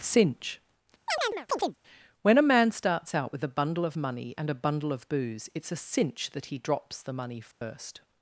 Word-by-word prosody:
CINCH. 205 - +3 1.6
When 215 +5 +8
a - - +11
man 240 -6 +7
starts 170 -5 -1
out 145 -6 -1
with 145 +1 -7
a - - 0
bundle 150 +6 0
of 165 0 -5
money 130 -4 -5
and 155 -1 -4
a 150 - 0
bundle 150 +2 -1
of 125 -3 -9
booze 120 -7 -3
it's 160 +2 -7
a 175 - -3
cinch 130 - -1
that 140 - -8
he 140 - -7
drops 145 +3 -3
the 135 - -8
money 120 -2 -7
first. 110 0 -12
145 Hz, 185 wpm, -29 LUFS, 130-170 Hz, 1.6 s, a